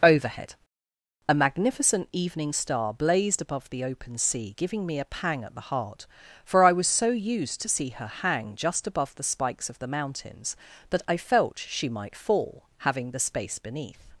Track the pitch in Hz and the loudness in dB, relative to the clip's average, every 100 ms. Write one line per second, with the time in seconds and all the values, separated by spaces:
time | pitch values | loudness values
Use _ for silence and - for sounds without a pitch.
0 | 170 151 123 - - - _ _ _ _ | 10 8 4 -8 -14 -16 _ _ _ _
1 | _ _ - 147 135 165 226 - 277 196 | _ _ 2 4 4 4 0 2 2 2
2 | - 180 175 160 151 147 - 131 110 110 | -2 -2 -2 -2 -2 -2 -2 -2 -2 0
3 | 156 185 208 190 160 139 - 127 131 131 | 2 4 2 -2 -4 -6 -6 -6 -6 -6
4 | - 117 - 127 104 107 180 220 180 147 | -8 -2 -2 -2 -6 -4 -4 -2 -2 -4
5 | 139 - 180 143 107 - - 135 101 - | -6 -4 -4 -4 -6 -12 -4 -4 -4 -10
6 | - - - - - 190 185 180 175 - | -20 -20 -20 -20 2 8 8 8 2 2
7 | 233 240 208 240 139 - 220 - 135 - | 2 0 -2 -2 -2 -4 -2 -2 -2 -6
8 | 123 - 185 139 107 104 160 - 208 165 | -10 -4 -2 -2 -4 -2 -2 -2 -4 -2
9 | 139 - 139 - 131 - - 117 127 147 | -4 -4 -4 -2 -2 -2 -10 -8 -6 -4
10 | 139 135 - - 107 - - - - 185 | -4 -8 -12 -10 -10 -10 -16 -20 -4 -4
11 | - 170 - 240 135 - - - 135 110 | 0 -2 4 4 4 -2 -8 -4 -4 -4
12 | 101 - - 202 120 - _ _ 143 131 | -8 -8 0 0 0 -10 _ _ 0 0
13 | 123 127 - 135 101 - 107 139 117 - | -6 -4 -2 -2 -6 -8 -8 -8 -10 -14
14 | - - | -20 -20